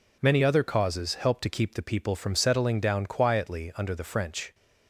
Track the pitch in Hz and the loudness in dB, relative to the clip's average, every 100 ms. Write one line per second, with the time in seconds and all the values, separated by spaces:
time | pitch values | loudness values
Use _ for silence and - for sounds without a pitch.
0 | _ _ 135 143 135 151 131 110 98 87 | _ _ 2 4 4 4 2 0 0 -2
1 | 87 - 131 120 - - 110 - - 101 | -6 -2 0 0 -4 -2 -2 -2 -4 -4
2 | - 92 104 95 127 127 120 113 104 101 | -2 -2 -2 0 2 2 2 0 0 0
3 | 98 - 120 113 - 85 82 - 98 87 | -2 0 2 2 -2 -8 -8 -6 -4 -4
4 | - 113 85 - - _ _ _ | -4 -4 -4 -8 -12 _ _ _